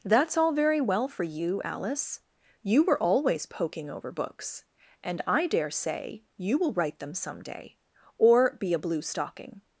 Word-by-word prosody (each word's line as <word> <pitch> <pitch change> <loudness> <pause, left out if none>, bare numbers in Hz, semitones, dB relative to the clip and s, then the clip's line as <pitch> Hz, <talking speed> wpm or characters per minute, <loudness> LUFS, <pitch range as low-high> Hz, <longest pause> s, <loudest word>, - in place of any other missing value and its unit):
"That's 240 - +4
all 325 0 +4
very 305 0 +3
well 225 +1 +1
for 275 -10 -5
you, 170 +3 -3
Alice; 280 +1 -4 0.4
you 225 +8 +5
were - - +3
always - - +2
poking - - -5
over - - -9
books, - - -7 0.4
and - - -4
I 330 - +3
dare 155 - 0
say 160 +8 -5
you 200 +9 +1
will 315 -3 0
write 165 -4 -1
them 145 - -10
some 185 - -6
day, - - -12 0.4
or 245 +3 +7
be 195 -7 -2
a 165 - +2
blue 160 -1 -3
stocking. 195 +7 -6
215 Hz, 170 wpm, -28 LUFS, 170-285 Hz, 0.4 s, or